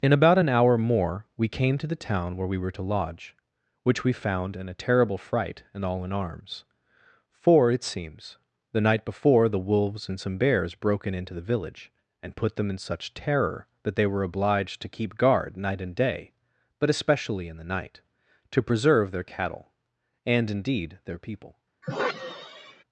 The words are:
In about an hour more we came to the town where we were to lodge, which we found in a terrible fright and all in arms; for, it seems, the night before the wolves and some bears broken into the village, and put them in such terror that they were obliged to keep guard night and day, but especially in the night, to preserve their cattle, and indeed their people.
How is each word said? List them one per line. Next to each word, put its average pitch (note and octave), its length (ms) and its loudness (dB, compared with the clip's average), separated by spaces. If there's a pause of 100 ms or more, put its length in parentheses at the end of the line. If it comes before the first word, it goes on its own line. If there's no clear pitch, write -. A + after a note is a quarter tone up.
In C#3 100 4
about D#3+ 280 6
an E3+ 100 4
hour B2 300 4
more G#2+ 480 0 (100)
we A2+ 140 0
came C3 280 0
to D3+ 100 -6
the D#3+ 160 -6
town F2+ 340 -2
where F#2 100 -2
we F#2+ 80 -2
were F#2 160 -2
to - 100 -10
lodge, F#2 540 -4 (480)
which B2+ 180 2
we B2+ 120 2
found F#2+ 420 -4
in F#2+ 140 -10
a - 140 -14
terrible A#2+ 340 2
fright - 460 -4 (100)
and G2 100 -6
all F#2 220 -2
in F#2 60 -6
arms; F#2 520 -6 (640)
for, D3 420 6
it B2 140 0
seems, - 540 -10 (340)
the A2+ 80 0
night A2 240 2
before A2+ 460 4
the G2+ 100 0
wolves G#2 480 0
and F#2+ 100 -6
some F#2+ 200 -6
bears G2 360 0
broken G#2 400 -2
into F2+ 200 -8
the F2 140 -10
village, G#2 440 -6 (300)
and - 160 -12
put A2+ 180 -2
them G#2 140 -2
in F#2+ 80 -6
such - 360 -8
terror C3+ 540 -2 (160)
that G2+ 120 -2
they G#2 100 4
were G2 180 0
obliged G2 560 -2
to - 160 -14
keep A2 220 -6
guard B2 400 2
night G2 240 -4
and F2+ 140 -8
day, A#2 360 -4 (480)
but D3 100 2
especially A2 600 -2
in D#2+ 80 -14
the D#2+ 60 -16
night, F#2 360 -6 (520)
to C3 100 4
preserve A2+ 500 2
their F2+ 120 -4
cattle, - 440 -8 (580)
and A#2+ 240 2
indeed G2 540 -4
their E2+ 140 -10
people. - 420 -16 (1300)